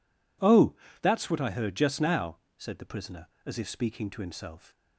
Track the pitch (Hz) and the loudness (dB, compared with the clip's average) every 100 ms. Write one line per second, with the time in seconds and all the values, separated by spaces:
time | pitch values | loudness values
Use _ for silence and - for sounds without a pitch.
0 | _ _ _ _ 196 226 135 - - - | _ _ _ _ 6 8 8 2 -20 -2
1 | 180 226 - 170 123 92 107 95 143 - | 0 0 -2 -2 -2 -2 -4 0 -2 0
2 | 156 160 85 - _ _ - 95 95 107 | 0 0 -2 -10 _ _ -12 -12 -10 -10
3 | - 87 82 _ - 101 107 - 117 - | -10 -14 -16 _ -10 -8 -8 -4 -6 -4
4 | 104 - 90 - 90 78 - _ _ | -8 -8 -10 -10 -14 -14 -20 _ _